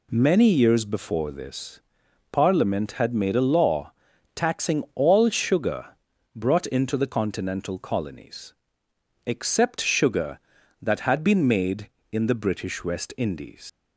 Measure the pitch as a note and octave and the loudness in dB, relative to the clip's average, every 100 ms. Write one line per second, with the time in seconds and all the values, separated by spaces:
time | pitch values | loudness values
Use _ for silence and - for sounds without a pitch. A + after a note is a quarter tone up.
0 | _ A2+ C3+ F#3+ A#3 D#3+ A#2 A#2 G#2 G2+ | _ 2 4 6 6 6 4 4 0 -6
1 | - E2+ D2+ C#2 C2+ - - - _ _ | -4 -4 -4 -8 -12 -12 -14 -18 _ _
2 | _ _ _ - D#3+ F#3+ G#2 G2 G#2 - | _ _ _ 2 4 4 2 0 -4 -2
3 | A#2+ A#2 G2 A2 C3 E3 B2+ D2+ D#2 _ | 0 2 2 2 2 2 2 0 -6 _
4 | _ _ _ - E3 - - D3+ - - | _ _ _ -4 -4 -2 -2 -2 -4 0
5 | D3 G3+ A#3 - - F3+ G#2+ C2+ - _ | 4 4 4 0 -2 0 -2 -6 -12 _
6 | _ _ _ A2+ A2+ E3+ - C3 C3 C3 | _ _ _ -4 0 0 0 -2 0 -2
7 | C3 B2 G#2+ G2+ F#2+ F#2+ - F#2 - G#2 | -2 -2 -4 -4 -4 -4 -6 -10 -4 -4
8 | D2 B1 - - - _ _ _ _ _ | -4 -12 -18 -18 -18 _ _ _ _ _
9 | _ _ - A#2+ - - A#3+ - - - | _ _ -8 -4 -2 2 2 0 -2 2
10 | C#3 F#2 D2+ C#2 _ _ _ _ - G#2 | 2 2 -4 -10 _ _ _ _ -4 -2
11 | - C#3 D#3+ G3 C3+ G#2 F#2 G2+ G#2 _ | 0 0 2 2 4 2 0 -4 -8 _
12 | _ A2 A2+ A#2 G2+ F2 F#2 - F2 E2+ | _ -2 -2 0 -2 -2 -6 -6 -6 -6
13 | - - A#2 D#2+ C2 - - _ _ | -8 -4 -4 -4 -10 -16 -20 _ _